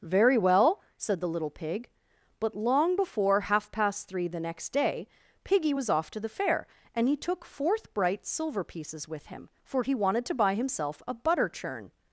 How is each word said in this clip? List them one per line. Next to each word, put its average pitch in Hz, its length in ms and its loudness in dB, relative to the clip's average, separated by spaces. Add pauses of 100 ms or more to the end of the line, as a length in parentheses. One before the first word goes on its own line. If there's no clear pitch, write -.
"Very 208 360 4
well," 196 440 4 (160)
said 190 220 -2
the 175 100 -2
little 160 220 -4
pig. 180 400 -8 (480)
But 220 160 -2
long 269 400 2
before 208 460 2
half 208 300 0
past 208 360 -2
three 180 200 -4
the 165 120 -6
next 165 300 -8
day, 226 380 -2 (360)
piggy 311 320 2
was 277 160 -2
off 160 220 0
to 196 100 -8
the 214 80 -6
fair, - 400 -2 (260)
and 233 140 2
he 285 80 2
took - 280 -4
fourth 370 480 -4
bright 190 320 -2
silver 277 380 -4
pieces 156 460 -10
with 156 180 -10
him, - 220 -14 (160)
for 254 180 -2
he 269 120 0
wanted 214 320 2
to - 80 -2
buy 202 200 2
himself 196 500 -4
a - 80 -6
butter 277 360 0
churn. 120 420 -8 (220)